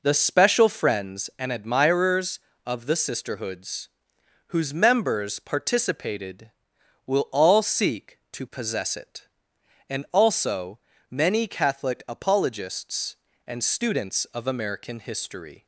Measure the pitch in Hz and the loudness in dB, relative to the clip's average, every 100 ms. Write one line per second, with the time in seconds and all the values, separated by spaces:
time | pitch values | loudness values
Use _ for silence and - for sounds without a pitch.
0 | 139 147 - - 196 - 220 - 147 107 | 2 2 2 6 6 6 4 4 2 2
1 | 98 95 - - 131 117 107 123 151 175 | -4 -10 -12 -8 -6 -4 0 4 4 4
2 | 185 185 185 - _ _ - 123 120 165 | 2 0 -4 -10 _ _ -6 -6 -2 -2
3 | - 120 - 101 101 90 92 - - _ | -2 -6 -6 -6 -6 -8 -10 -12 -12 _
4 | _ _ _ _ _ 165 143 147 220 254 | _ _ _ _ _ -2 -2 2 4 4
5 | 143 107 101 - - 143 - 240 - 156 | 0 -2 -4 -8 -6 -4 0 0 0 -4
6 | 117 101 95 92 110 _ _ _ _ _ | -6 -6 -8 -10 -18 _ _ _ _ _
7 | - 135 - 139 160 214 208 - 196 107 | -2 -2 0 6 8 6 4 0 0 0
8 | - _ _ - 127 - 113 110 95 - | -10 _ _ -12 -10 -8 -4 -4 -4 -8
9 | - - _ _ _ _ _ _ _ 135 | -10 -18 _ _ _ _ _ _ _ -6
10 | 143 185 220 - 127 98 90 107 _ _ | 0 4 4 4 -2 -2 -6 -12 _ _
11 | _ 131 165 214 226 - 147 - 131 123 | _ 0 2 2 -2 0 0 0 -4 -4
12 | - 117 - 202 151 107 92 - - - | -8 -4 2 2 2 -2 -8 -10 -8 -8
13 | - - _ _ - 123 - - 240 151 | -8 -12 _ _ -10 -4 -4 -2 0 -2
14 | 95 - - 120 120 131 107 101 - 117 | -2 -6 -4 -6 -4 -4 -4 -6 -8 -10
15 | - 110 - 92 78 80 | -8 -8 -8 -10 -12 -16